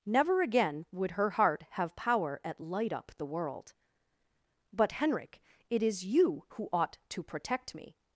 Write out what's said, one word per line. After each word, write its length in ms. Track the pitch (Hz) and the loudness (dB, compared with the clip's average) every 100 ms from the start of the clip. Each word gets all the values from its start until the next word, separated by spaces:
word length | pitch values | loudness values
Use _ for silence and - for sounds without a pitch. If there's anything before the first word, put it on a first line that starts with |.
Never 360 | - 240 302 370 | 2 2 4 2
again 440 | 339 240 180 147 170 | 4 4 2 0 -8
would 200 | 180 185 | -4 -4
her 180 | 180 202 | 0 0
heart 320 | - 196 151 - | 4 4 4 -8
have 240 | - 170 | -4 -4
power 460 | - 240 233 156 139 | -2 0 0 0 -4
at 160 | 165 - | -8 -8
light 320 | 160 185 226 | -6 -4 -2
up 200 | 131 - - | -4 -8 -10
the 80 | |
world." 480 | 143 160 156 120 - _ _ _ _ _ _ _ _ _ _ | -6 -4 -4 -6 -14 _ _ _ _ _ _ _ _ _ _
But, 200 | 190 214 | 0 0
Henrik, 480 | - 311 196 - - _ _ _ | 2 0 0 -4 -20 _ _ _
it 140 | 233 | 0
is 200 | 220 190 | 2 0
you 420 | 185 277 330 147 _ | 0 4 4 2 _
who 200 | - 208 | -10 -2
ought 240 | 175 160 - _ | 0 0 -4 _
to 120 | - | -10
protect 540 | 160 151 - 254 - | -8 -10 -4 -6 -6
me." 200 | 156 - _ _ | -16 -16 _ _